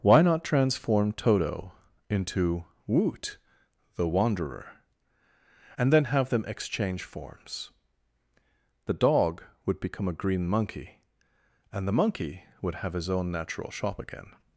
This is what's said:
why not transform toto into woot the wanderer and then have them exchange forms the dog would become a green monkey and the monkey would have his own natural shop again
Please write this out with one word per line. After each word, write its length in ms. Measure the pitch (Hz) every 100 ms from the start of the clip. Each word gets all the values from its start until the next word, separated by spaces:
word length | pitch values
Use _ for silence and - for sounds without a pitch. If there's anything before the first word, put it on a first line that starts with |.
why 220 | 98 123
not 200 | 175 165
transform 680 | - 143 131 - - 107 104
toto 600 | - 120 104 76 - 92 - _ _ _
into 560 | 101 90 98 87 87 82 _ -
woot 500 | 127 208 - - - _ _ _ _ _
the 120 | - 85
wanderer 720 | 87 117 95 73 53 - - _ _ _ _ _ _ _ _ - -
and 160 | 127
then 120 | 151
have 240 | 131 139 127
them 160 | 117
exchange 580 | 107 104 - - 98 92
forms 680 | - - 71 - - - - _ _ _ _ _ _ _ _ _ _ _
the 80 | -
dog 500 | 87 127 151 87 82 - _
would 160 | - 92
become 260 | 95 - 95
a 60 |
green 340 | 85 95 92 87
monkey 540 | 107 104 71 65 _ _ _ _ _ _ _ _
and 140 | 101 95
the 60 |
monkey 520 | 113 214 - 80 87 - _
would 140 | 92 82
have 180 | 95
his 140 | 87 82
own 220 | 92 90
natural 380 | 85 82 - 85
shop 320 | - 101 101
again 340 | - - - - _